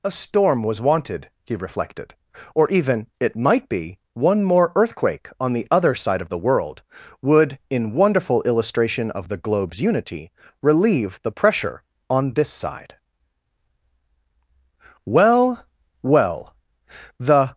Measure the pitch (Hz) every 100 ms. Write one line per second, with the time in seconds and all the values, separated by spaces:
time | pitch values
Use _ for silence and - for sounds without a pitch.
0 | 196 - - 202 196 127 107 107 127 160
1 | 135 87 - _ _ 107 90 - 85 -
2 | - - _ - - 151 151 190 135 117
3 | 107 _ 120 113 131 247 - 101 82 95
4 | _ 117 147 208 190 180 170 190 220 -
5 | 104 78 - - 127 120 - 175 175 123
6 | - 92 87 90 104 123 76 - _ -
7 | - - 131 156 151 135 _ 127 110 120
8 | 202 196 - 120 120 117 110 - 113 -
9 | 113 101 87 101 107 104 92 85 190 156
10 | - 82 78 _ _ _ 143 156 220 160
11 | 98 - 113 - 208 208 85 60 _ _
12 | _ 131 135 120 147 - 147 143 - _
13 | _ _ _ _ _ _ _ _ _ _
14 | _ _ _ _ _ _ _ _ - _
15 | - 131 214 240 254 240 _ _ _ _
16 | 127 143 98 78 - _ _ _ _ -
17 | - _ 127 143 131